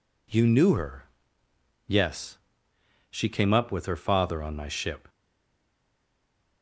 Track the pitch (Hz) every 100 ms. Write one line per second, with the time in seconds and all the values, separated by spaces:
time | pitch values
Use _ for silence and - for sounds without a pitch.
0 | _ _ _ 110 117 117 196 117 73 67
1 | - _ _ _ _ _ _ _ - 101
2 | 87 - - - _ _ _ _ _ _
3 | _ - 110 - 101 110 117 90 95 85
4 | - 98 87 82 78 76 73 - - 73
5 | - _ _ _ _ _ _ _ _ _
6 | _ _ _ _ _ _